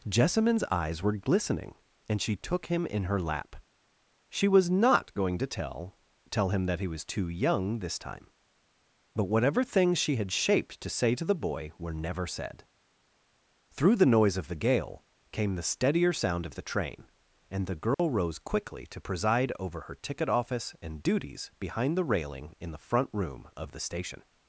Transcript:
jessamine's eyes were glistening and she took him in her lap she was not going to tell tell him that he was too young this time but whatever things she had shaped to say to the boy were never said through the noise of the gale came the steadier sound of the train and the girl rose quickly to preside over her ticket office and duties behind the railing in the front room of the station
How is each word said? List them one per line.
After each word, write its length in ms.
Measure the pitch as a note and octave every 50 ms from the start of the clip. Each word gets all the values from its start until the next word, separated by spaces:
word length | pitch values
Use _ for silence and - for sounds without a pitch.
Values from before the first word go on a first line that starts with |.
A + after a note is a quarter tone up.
| _ G#2+
jessamine's 540 | F#2 A2+ B2 F3+ - A3 A3 A#3 A#3 A3 - -
eyes 320 | F#2 F2 D#2+ D#2 E2 D2+
were 160 | E2+ G#2 G#2+
glistening 560 | G2+ - B2+ D#3 G#3+ - - G2+ D#2+ - - - _ _ _ _ _ _
and 140 | - G#2+ G#2
she 140 | - - G#2+
took 320 | - - - F3+ F3+ -
him 180 | - F3 E3+ F3
in 180 | - - G#2 F#2+
her 160 | F2+ G2+ G2
lap 380 | F2 D#2+ D2+ C#2+ - _ - - _ _ _ _ _ _ _ _ _ _ _ _ _ _
she 180 | - - G3
was 220 | G3+ F#3+ F#3+ F3+ F3
not 440 | F3+ F#3+ G#3+ B3+ C4 - - - _
going 240 | G#2 F#2+ F#2 F2+ F2
to 60 | C3
tell 520 | - - - D#2+ C2+ B1+ B1+ F2 F#2+ _ _ _ _ _ _ _ -
tell 200 | - G#2+ G2+ F#2
him 160 | G#2 F#2+ F#2
that 120 | F2+ F2
he 80 | E2 G2
was 180 | F2 D#2+ D#2 -
too 240 | - - G#2 F#2
young 520 | E2+ E2+ F2 A#2 D#3+ E3+ G#2+ F#2 G2+ A2+ A2+
this 180 | F#2+ E2 -
time 300 | - - C#2 G1+ - - _ _ _ _ _ _ _ _ _ _ _ _ _ _ _ _ _ _
but 80 | A2 G2+
whatever 400 | F2+ G#2+ A2+ A#2 C3+ D#3 A#3 C4
things 340 | - - F#3+ F3+ F3+ F3
she 180 | - - - C#3
had 160 | A2+ G#2 F#2+
shaped 480 | - - - - G#3 C3+ - - - _
to 100 | - -
say 260 | - - B2+ A#2 B2
to 80 | - E3
the 100 | E3 G3+
boy 380 | D#3+ E2 E2 C#2+ D2 D#2 D#2 -
were 160 | - E2 E2+
never 360 | D#2+ D#2+ D#2 E2 D#2 F2 F2+
said 380 | - - - C2 - - - - _ _ _ _ _ _ _ _ _ _ _ _ _ _ _ _ _ _ _ _ _
through 240 | _ - C3 F#3 A#3+
the 180 | F#3+ F#3+ C3+ A#2
noise 240 | A2 G#2+ G2+ F2
of 100 | F#2+ E2
the 140 | - F2+ D2+
gale 420 | - A#2+ C3 G#2 D2+ G1+ G1+ - _ _ _ _ _ _
came 240 | - - G#2+ G2+ F#2+
the 80 | F2 E2
steadier 500 | - - _ B2+ C3+ D#3 E3+ F3 F3+ E3+
sound 320 | - - F#2+ F2 F2 E2
of 80 | E2 -
the 80 | -
train 480 | - - - G#2 E2+ C#2 - - - _ _ _ _ _ _ _ _ _
and 160 | F#2 G2 F#2+
the 80 | F#2+ F#2
girl 380 | D#2 - A2+ C3 - F3 D#3+
rose 260 | C3 G#2 F2+ E2+ D#2+
quickly 480 | - _ - - G#3+ - - - C2 A#1+ -
to 80 | - F#2
preside 520 | _ - F#2+ E2+ F#2+ G#2+ A2+ B2 C3 C3 -
over 240 | - F#2+ F2+ D#2+ E2
her 140 | - - E2+
ticket 340 | _ - - C#3+ - D#3+ -
office 460 | G#2+ A#2+ A#2 - B2+ A#2 - - - _ -
and 180 | E2 D#2 D2+
duties 480 | - F3 G#3+ G3+ - C#2+ A1+ - - - _
behind 400 | _ G2 F2 - A2 B2 C#3+ E3+
the 60 | F#3 F3
railing 500 | C#3+ A2 F2 D2+ D2 C#2 C2+ C#2 D#2+ - _
in 100 | E2+ E2
the 160 | D#2 - -
front 240 | - - A#2+ C#3 -
room 360 | - G#2 F#2 D2+ C2+ A1+ G1+ - _
of 140 | - D2+ C#2
the 80 | - -
station 420 | - - - F2 F2+ - - - _ _ _ _ _